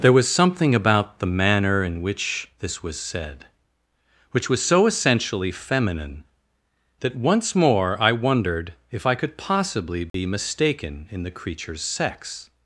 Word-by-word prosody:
There 125 0 +8
was 130 -1 +6
something 175 0 +4
about 105 -2 +2
the 100 - -3
manner 100 +1 +3
in 85 -2 -5
which 100 +3 -3
this - - -7
was - - -8
said 75 -6 -8 0.9
which - - -1
was 125 -1 +1
so 180 - +6
essentially 120 - +1
feminine 85 - -3 0.8
that 130 0 -3
once 200 - +1
more 105 - +3
I 110 0 +7
wondered 110 -9 -1 0.2
if - - -9
I 130 - +4
could 150 +4 -5
possibly 110 - -2
be 90 +2 -6
mistaken 95 - -2
in 95 -3 -8
the 90 +1 -8
creature's 85 -3 -9
sex. 80 - -5
105 Hz, 145 wpm, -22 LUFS, 90-130 Hz, 0.9 s, There